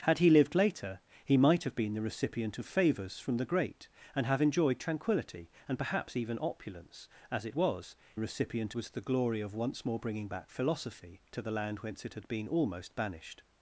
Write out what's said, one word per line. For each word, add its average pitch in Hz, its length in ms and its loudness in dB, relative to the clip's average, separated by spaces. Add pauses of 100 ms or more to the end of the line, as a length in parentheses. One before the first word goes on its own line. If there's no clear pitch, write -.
Had 160 140 4
he 170 140 8
lived 151 240 8
later, 170 440 0 (240)
he 139 140 6
might 151 260 6
have 131 120 -4
been 107 180 0
the 110 80 -2
recipient 110 560 -2
of 120 80 -6
favours 123 540 0
from 123 180 -2
the 123 80 -2
great, 170 420 -4 (280)
and 135 100 0
have 135 160 0
enjoyed 147 380 4
tranquillity, 156 720 -4 (160)
and 135 100 -2
perhaps - 380 -4
even 117 260 -2
opulence: - 680 -10 (220)
as 110 160 -4
it 113 120 -6
was, 139 420 -2 (220)
recipient 110 560 -4
was 117 160 -6
the 117 100 -6
glory 120 400 0
of 101 140 -6
once 117 320 -4
more 117 120 -2
bringing 107 300 -4
back 92 220 -8
philosophy 127 800 -6
to 120 100 -8
the 110 100 -6
land 107 280 -4
whence 107 260 -10
it 110 80 -8
had 104 160 -12
been 110 180 -4
almost 110 480 -2
banished. 98 480 -6 (180)